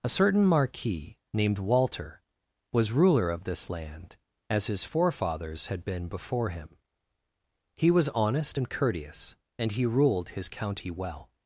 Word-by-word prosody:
A 125 - 0
certain 195 - +6
marquis 125 - +1
named 105 -1 +1
Walter 125 +6 0 0.5
was 115 -2 +2
ruler 140 - +5
of 85 +1 -5
this 90 -1 -1
land, 80 0 -10 0.3
as 105 0 +2
his 100 -4 0
forefathers 85 - -1
had 90 -3 -6
been 90 -3 -5
before 110 +5 -3
him. 80 -3 -12 1.0
He 165 +1 +4
was 175 -4 +5
honest 130 +6 0
and 130 -2 -1
courteous, 85 - -3 0.2
and 115 -1 -1
he 120 +4 0
ruled 115 - +2
his 95 -1 -3
county 100 -2 -6
well. 85 -5 -9
105 Hz, 145 wpm, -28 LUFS, 90-130 Hz, 1.0 s, certain